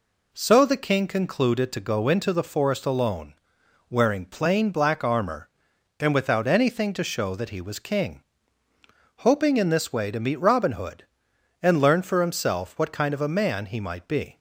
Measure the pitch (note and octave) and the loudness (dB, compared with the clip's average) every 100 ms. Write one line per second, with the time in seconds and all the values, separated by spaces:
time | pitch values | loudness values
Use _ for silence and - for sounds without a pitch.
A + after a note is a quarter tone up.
0 | _ _ _ - - A3+ C#4 C4+ - G3 | _ _ _ -10 6 6 6 2 0 0
1 | G3 F#3+ F3+ - B2 A#2+ B2+ A#2+ G2+ G#2+ | 0 -2 -4 0 2 2 -2 -4 -2 0
2 | A#2 F#3+ G3 E3+ D#3 D#3 C#3 C3 C#3+ B2+ | 2 0 0 -2 -2 0 0 0 -2 0
3 | A#2+ F2 D2 _ _ _ _ _ _ A#2+ | 0 -2 -10 _ _ _ _ _ _ 2
4 | A#2 G2 F2 - E3+ G3+ A3 E3 D3 D#3 | 2 0 -8 -2 0 2 0 2 0 0
5 | B2+ A#2 F#2 D2+ - _ _ _ _ _ | 0 0 -2 -8 -12 _ _ _ _ _
6 | D3+ C#3 B2 A2+ A2 F#3+ B3+ - G#3 F#3+ | 0 0 2 0 2 2 2 0 -4 -4
7 | E3 - G2 F#2+ A#2 G2 F2 G#2 - G#3 | -6 -4 -4 -4 -6 -8 -8 -10 -4 -4
8 | A2+ D2 _ _ _ _ _ _ _ _ | -4 -8 _ _ _ _ _ _ _ _
9 | _ _ A3 D4 D4+ B3+ F#3 D#3+ - A#2+ | _ _ 2 4 2 2 2 0 0 -4
10 | G#2 A2+ A#2 C#3+ F#3+ B3 F#3 G2+ F2 - | -4 -2 -4 2 2 2 0 -4 -10 -12
11 | _ _ _ _ _ _ F3 E3 C#3 E3+ | _ _ _ _ _ _ 2 4 4 4
12 | F3+ F#3 F3 - B2+ F2+ F#2 - D#3 - | 0 0 0 -2 -2 -2 -6 -6 -6 -2
13 | D3 C#3 D3 F3+ G#3 G2+ G#2 A#2 F#2+ F2 | -4 -2 -2 -2 -2 -4 -6 -8 -6 -10
14 | - C#3 F2+ _ | -6 -6 -6 _